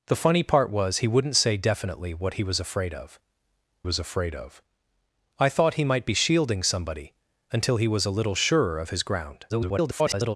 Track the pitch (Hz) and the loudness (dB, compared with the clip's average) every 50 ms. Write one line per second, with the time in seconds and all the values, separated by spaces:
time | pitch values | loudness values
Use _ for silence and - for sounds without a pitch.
0 | _ - 127 - - 165 170 175 165 - - 143 127 - 101 104 98 95 92 - | _ -2 -2 2 4 4 4 4 2 4 4 4 4 2 0 0 0 0 0 0
1 | - 113 113 127 131 147 127 - - 120 107 101 90 110 104 - - 95 82 - | 0 2 2 2 0 2 0 2 2 2 0 2 0 0 0 0 -4 -8 -8 -6
2 | 90 90 82 82 92 92 - - 104 92 92 87 87 - - 101 92 87 80 67 | -8 -8 -6 -4 -4 -4 -2 -2 -4 -2 -2 -4 -4 -4 -4 -4 -4 -4 -6 -10
3 | - - - _ _ _ _ _ _ _ _ _ _ _ _ _ - 90 85 85 | -12 -14 -18 _ _ _ _ _ _ _ _ _ _ _ _ _ -6 -4 -4 -4
4 | 82 - - 95 87 85 76 67 62 62 - - _ _ _ _ _ _ _ _ | -4 -4 -4 -2 -2 -2 -4 -8 -12 -14 -18 -20 _ _ _ _ _ _ _ _
5 | _ _ _ _ _ _ _ _ 139 139 - - 165 165 - - 151 135 131 131 | _ _ _ _ _ _ _ _ 2 2 4 4 2 4 4 2 2 2 2 0
6 | - - 101 - - - 165 170 156 120 104 95 90 - - 92 85 82 80 76 | 0 0 0 0 2 2 4 2 2 2 0 0 0 -2 -2 -2 -4 -6 -6 -8
7 | 73 - _ _ _ _ _ _ _ _ - 113 - - 127 107 113 110 107 104 | -10 -14 _ _ _ _ _ _ _ _ -2 0 0 2 2 2 2 2 2 0
8 | - 104 95 107 110 107 95 - - - 165 160 123 90 80 78 82 - 98 90 | 0 0 0 0 -2 0 0 0 0 2 4 4 2 2 -2 -4 -6 -4 -4 -6
9 | - - 104 87 78 71 69 _ - _ 110 117 113 90 98 190 165 135 - - | -2 -2 -2 -4 -4 -8 -14 _ -8 _ -2 -2 0 0 2 0 0 0 0 0
10 | 156 147 - 196 127 113 104 | 0 0 2 0 -2 -2 0